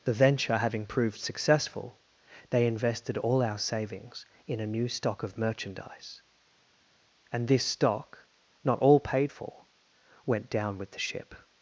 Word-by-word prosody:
The 125 - +1
venture 135 -1 +4
having 110 -1 -1
proved 110 -1 -1
successful, 150 -1 0 0.5
they 120 -1 +4
invested 115 0 -1
all 125 +2 +2
our 105 -3 -2
savings 110 0 -5 0.2
in - - -4
a 110 - -4
new 115 +3 -2
stock 120 0 -3
of 100 -4 -7
merchandise, 110 -4 -6 1.1
and 120 0 -3
this 135 -3 +5
stock, - - -1 0.4
not - - +2
all 145 +2 +9
paid 135 +2 0
for, - - -14 0.6
went 110 +3 -1
down 105 -3 -2
with 100 0 -11
the - - -17
ship. - - -5
115 Hz, 145 wpm, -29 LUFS, 110-125 Hz, 1.1 s, all